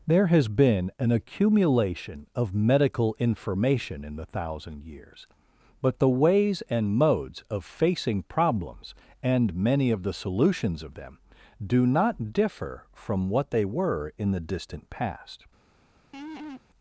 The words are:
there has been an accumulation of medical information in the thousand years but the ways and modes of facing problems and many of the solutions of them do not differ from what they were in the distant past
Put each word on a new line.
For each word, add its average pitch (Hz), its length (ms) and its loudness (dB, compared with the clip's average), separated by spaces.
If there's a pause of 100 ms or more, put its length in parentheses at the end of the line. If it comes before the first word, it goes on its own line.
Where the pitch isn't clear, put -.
there 180 200 4
has 160 200 4
been 107 560 2
an 120 100 2
accumulation 120 1200 0
of 107 220 -4
medical 120 640 2
information 110 880 -2
in 76 100 -10
the 76 100 -10
thousand 80 600 -8
years - 420 -18 (560)
but 131 160 0
the 135 100 4
ways 180 640 2
and 107 260 0
modes 107 540 0
of 101 140 -6
facing 131 580 -2
problems 101 720 -4 (300)
and 123 320 2
many 127 340 2
of 98 140 -2
the 95 100 -2
solutions 95 720 0
of 73 120 -16
them 67 260 -16 (460)
do 123 200 4
not 131 480 0
differ 92 580 -4
from 95 380 -4
what 127 240 -2
they 113 120 2
were 101 540 -2
in 101 140 0
the 92 80 0
distant 85 500 -8
past - 560 -8 (1400)